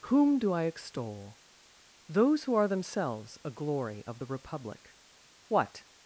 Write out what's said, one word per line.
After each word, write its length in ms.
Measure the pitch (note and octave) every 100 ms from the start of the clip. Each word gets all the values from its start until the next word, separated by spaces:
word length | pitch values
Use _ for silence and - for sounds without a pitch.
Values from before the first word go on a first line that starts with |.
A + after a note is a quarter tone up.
Whom 340 | - C#4 C#4+ C#4
do 120 | G#3+
I 120 | E3+
extol? 760 | E3 - - - A2+ G#2 G2+ - - - - - - - -
Those 340 | E3+ B3+ D4+
who 100 | -
are 140 | A3+ G#3
themselves 720 | F#3+ F3+ G#3 D#3 G#2+ G#2+ -
a 60 | D3
glory 520 | A#2 D3 C#3+ A#2 G#2
of 160 | A#2 A#2
the 60 |
republic. 680 | B2+ C3+ - D#3 A2+ - - - - - - - -
What? 360 | G#3 A2 - - -